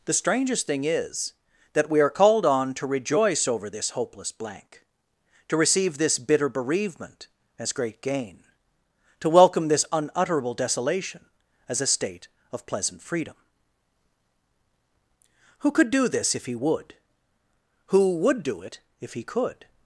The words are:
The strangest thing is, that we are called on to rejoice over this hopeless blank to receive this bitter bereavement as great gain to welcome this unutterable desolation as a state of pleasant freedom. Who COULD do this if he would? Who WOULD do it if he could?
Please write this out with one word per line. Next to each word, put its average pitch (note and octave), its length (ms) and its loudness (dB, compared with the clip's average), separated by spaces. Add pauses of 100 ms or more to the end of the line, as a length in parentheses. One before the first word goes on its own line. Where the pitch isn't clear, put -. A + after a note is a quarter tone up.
The - 80 -2
strangest B3+ 540 0
thing C#3 160 -2
is, D3 500 -4 (400)
that D3+ 160 2
we D3+ 120 4
are C#3+ 80 4
called G#3 360 4
on C3 280 2
to C#3 120 -6
rejoice C#3 640 0
over G#2+ 220 -4
this F2 220 -6
hopeless G#2+ 420 -6
blank - 500 -14 (640)
to - 80 -2
receive D#3+ 420 2
this D3+ 220 0
bitter C#3+ 300 2
bereavement C#3 760 -6 (300)
as A2+ 140 -6
great A#2 300 -6
gain C3 380 -6 (840)
to E3 80 0
welcome F3 400 8
this D3+ 240 2
unutterable D3+ 600 -2
desolation C3+ 760 -4 (420)
as B2+ 100 -4
a C3+ 80 -2
state F#2+ 400 -4 (240)
of - 140 -12
pleasant F#2+ 360 -6
freedom. - 340 -6 (2250)
Who C#4+ 120 2
COULD C#4+ 200 2
do C4+ 180 2
this A#2 260 -2
if - 100 -8
he B2 100 -6
would? C3+ 400 -4 (920)
Who F#3+ 320 2
WOULD A3 260 0
do G#2 180 -6
it G2 200 -16 (180)
if - 140 -12
he A#2 100 -8
could? - 420 -6 (200)